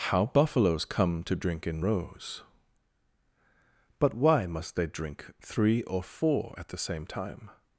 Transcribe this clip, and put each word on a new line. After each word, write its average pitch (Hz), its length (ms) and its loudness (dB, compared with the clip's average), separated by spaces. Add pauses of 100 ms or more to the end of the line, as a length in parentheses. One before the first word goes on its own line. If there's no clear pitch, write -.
How 98 160 4
Buffaloes 117 580 4
Come 85 400 0
to 92 140 -2
Drink 82 280 -4
in 80 200 -2
Rows - 580 -4 (1600)
But 135 160 4
why 127 320 4
must 82 280 -6
they 85 120 0
drink 76 520 -10
three 113 440 2
or 92 200 -4
four - 520 0
at - 140 -12
the - 100 -10
same 80 300 -6
time? 101 420 -10 (300)